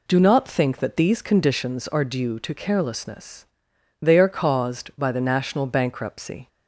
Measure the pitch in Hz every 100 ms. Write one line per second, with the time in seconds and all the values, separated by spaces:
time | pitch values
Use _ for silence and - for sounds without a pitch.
0 | - 180 185 254 - - 143 135 131 -
1 | 165 226 - 202 147 131 127 127 - 151
2 | 131 127 123 113 - 147 - 208 139 110
3 | - 104 - - _ _ _ _ _ _
4 | 151 165 190 - 156 131 123 123 - -
5 | 139 123 127 131 131 147 135 131 127 -
6 | 113 - - 98 127 _